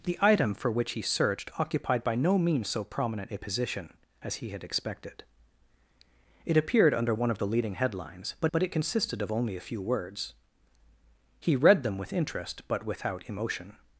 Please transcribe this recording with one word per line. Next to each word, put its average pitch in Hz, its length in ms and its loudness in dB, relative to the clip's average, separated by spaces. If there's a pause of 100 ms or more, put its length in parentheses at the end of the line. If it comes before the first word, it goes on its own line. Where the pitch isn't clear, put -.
The 175 180 -2
item 175 340 6
for - 160 -2
which 117 220 0
he 113 80 -4
searched - 580 0
occupied 135 440 0
by 113 120 0
no 165 220 4
means 165 300 2
so 110 160 -2
prominent 110 480 -4
a 104 60 -4
position 104 560 -4 (300)
as 107 120 -4
he 117 140 -8
had 95 140 -8
expected. - 600 -6 (1200)
It 156 120 4
appeared 156 360 6
under 117 200 2
one 117 160 2
of 110 100 0
the 107 80 0
leading 110 280 -2
headlines, 92 680 -4
but 160 120 0
but 165 120 0
it 180 100 -4
consisted 151 500 -2
of 98 80 -4
only 110 260 -2
a 90 40 -6
few 107 200 -6
words. 101 540 -4 (1040)
He - 160 2
read 135 280 6
them 104 140 -2
with 95 160 -6
interest 151 540 -4
but 110 180 -2
without 101 440 -4
emotion. 104 480 -6 (220)